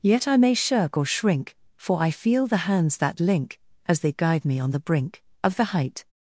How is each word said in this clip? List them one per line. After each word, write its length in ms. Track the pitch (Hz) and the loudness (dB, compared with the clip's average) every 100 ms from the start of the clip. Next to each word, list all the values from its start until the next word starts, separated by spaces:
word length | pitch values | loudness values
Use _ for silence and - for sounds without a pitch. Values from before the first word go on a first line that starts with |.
Yet 260 | 202 240 285 | 2 2 2
I 80 | |
may 200 | 269 247 | 4 4
shirk 420 | 247 - 240 165 | 2 0 0 0
or 100 | 151 | -2
shrink, 520 | 143 - 214 151 - _ - | -2 0 0 0 -4 _ -20
For 260 | _ - 170 | _ -4 0
I 80 | 165 | 0
feel 380 | - 226 254 262 | 0 0 0 0
the 180 | 196 | -2
hands 320 | 170 190 160 - | 0 2 0 0
that 220 | 147 - | -4 -2
link 400 | 175 180 131 - - - | 0 0 -2 -12 -20 -12
As 140 | - 165 | -2 0
they 140 | 151 | 0
guide 320 | - 165 165 | 0 0 0
me 140 | 147 131 | 0 -2
on 120 | 131 | -2
the 80 | 139 | -4
brink 440 | - 156 131 - _ - | -2 -2 -2 -10 _ -4
Of 140 | 190 190 | -4 -2
the 80 | 220 | -2
Height. 300 | 180 139 - - _ | 0 -2 -8 -20 _